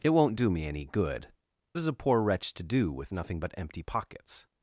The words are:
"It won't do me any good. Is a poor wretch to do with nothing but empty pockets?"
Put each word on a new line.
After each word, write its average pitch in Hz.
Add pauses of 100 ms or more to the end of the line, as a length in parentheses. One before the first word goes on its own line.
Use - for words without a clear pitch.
"It 151
won't 151
do 117
me 80
any 73
good. 73 (480)
Is 165
a 156
poor 123
wretch 101
to 87
do 104
with 69
nothing 87
but 78
empty 85
pockets?" - (160)